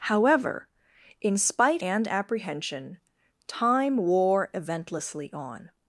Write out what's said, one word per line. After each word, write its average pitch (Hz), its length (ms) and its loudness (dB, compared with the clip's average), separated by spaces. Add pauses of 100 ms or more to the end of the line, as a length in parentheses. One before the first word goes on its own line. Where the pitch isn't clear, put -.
However, 240 600 2 (540)
in 202 160 2
spite 285 460 2
and 196 280 -2
apprehension, 170 880 -6 (480)
time 262 500 0
wore 185 600 2
eventlessly 165 760 -8
on. 131 380 -12 (180)